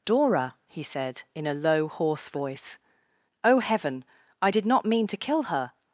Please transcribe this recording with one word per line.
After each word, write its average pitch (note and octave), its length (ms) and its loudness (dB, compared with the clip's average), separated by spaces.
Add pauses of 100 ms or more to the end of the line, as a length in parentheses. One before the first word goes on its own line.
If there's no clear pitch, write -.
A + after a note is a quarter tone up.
"Dora!" G#3 520 0 (100)
he - 160 -12
said, C3+ 420 -6 (120)
in D#3 100 -8
a D3 80 -2
low, D#3 340 2
hoarse D3+ 420 -2
voice. C#3 500 -8 (640)
"Oh, B3+ 160 6
Heaven! D#3 440 -2 (380)
I F#3+ 80 4
did G3+ 160 2
not A#3 220 2
mean A3+ 220 2
to - 100 -4
kill D4+ 260 -2
her."' C#3 280 -4 (220)